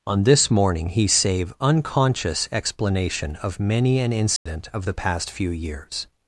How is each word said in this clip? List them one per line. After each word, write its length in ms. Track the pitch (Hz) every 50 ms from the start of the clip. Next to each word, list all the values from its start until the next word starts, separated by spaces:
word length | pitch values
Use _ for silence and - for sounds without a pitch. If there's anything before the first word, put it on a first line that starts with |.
| _
On 160 | 104 101 98 98
this 260 | 120 143 139 - -
morning 400 | 113 101 98 95 87 80 80 87
he 180 | 87 110 104
save 460 | 95 - - - 101 92 92 90 92 - _
unconscious 880 | 135 139 156 160 151 - - 143 131 131 123 - - 87 78 - - -
explanation 880 | - 110 - - - - 110 101 95 92 92 85 - - - 73 76 - -
of 160 | 101 90 -
many 400 | 101 101 107 117 127 127 131 131
an 120 | 127 117
incident 580 | 117 110 107 107 - - _ 82 80 80 - - -
of 140 | 110 95
the 80 | 104
past 380 | 95 - - 98 87 85 - -
few 200 | - - 98 87
years. 580 | 85 82 82 80 76 73 - _ - - - _ _ _ _